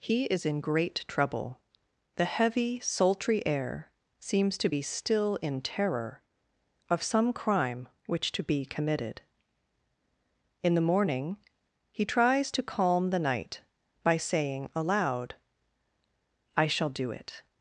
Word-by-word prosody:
He 235 +4 +1
is 180 -4 0
in 150 -1 -1
great 160 +3 0
trouble; 130 -3 -2 0.6
the 175 - +2
heavy, 235 +5 +1
sultry 195 0 +2
air 130 - -3 0.3
seems 195 -1 +1
to - - +2
be 145 -1 -1
still 210 +7 0
in 135 -4 -4
terror 130 - -2 0.7
of 170 -1 +3
some 225 +5 +2
crime 125 - -1 0.2
which 170 -1 -1
to - - -2
be 140 -4 -1
committed 150 -7 -3 1.4
in 175 -1 +4
the 170 - +4
morning. 175 -1 +1 0.5
He 210 - -1
tries 255 +5 +4
to 260 - 0
calm 185 -6 +2
the 185 0 +1
night 135 -8 -2 0.4
by 165 -1 +4
saying 145 -5 -2
aloud: 160 -8 0 1.2
"I 155 0 +5
shall 155 0 +1
do 130 -2 -4
it." - - -11
170 Hz, 130 wpm, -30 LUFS, 140-200 Hz, 1.4 s, I